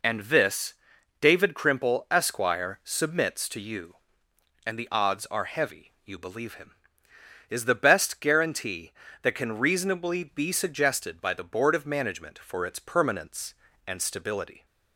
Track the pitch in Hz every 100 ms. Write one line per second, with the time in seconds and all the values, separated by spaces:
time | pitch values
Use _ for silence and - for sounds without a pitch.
0 | 117 113 104 147 98 - - - _ _
1 | _ _ 147 175 196 - 151 131 123 123
2 | - 180 - - 92 87 90 98 - -
3 | 156 170 104 - - 117 104 107 85 _
4 | _ _ _ _ _ _ - 113 117 110
5 | 101 98 - 107 92 - 139 80 - _
6 | - 95 90 107 117 - 82 _ _ _
7 | _ - - - _ 120 117 117 143 196
8 | - - 147 156 160 143 117 87 82 _
9 | - - 127 - 120 110 135 180 190 185
10 | 175 175 160 - 156 180 180 143 143 -
11 | - 80 95 90 87 110 143 160 143 147
12 | 117 90 78 - - 92 90 - - 175
13 | 143 95 78 - - _ _ _ - 92
14 | - 98 98 104 87 - _ _ _